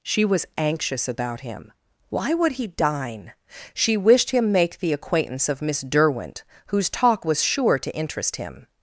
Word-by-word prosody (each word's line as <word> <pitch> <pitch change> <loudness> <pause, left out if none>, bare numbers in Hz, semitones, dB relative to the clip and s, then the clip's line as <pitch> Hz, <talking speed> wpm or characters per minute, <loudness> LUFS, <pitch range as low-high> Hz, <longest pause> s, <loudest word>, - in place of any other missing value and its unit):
She 215 - +1
was 195 -5 0
anxious 150 -5 -1
about 120 -1 -5
him. - - -12 0.4
Why - - -2
would 330 -2 +1
he 255 -3 -5
dine? 145 - -3 0.4
She 225 - +2
wished 225 +6 +5
him 240 -5 +2
make 175 -3 +2
the 175 -4 -1
acquaintance 145 -3 -1
of 145 -1 -3
Miss 150 -1 -2
Derwent, 145 -1 0 0.2
whose 200 -2 0
talk 235 -8 +2
was 155 -1 +1
sure 245 - +2
to - - -7
interest 155 -1 -3
him. - - -11
160 Hz, 170 wpm, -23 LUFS, 140-215 Hz, 0.4 s, wished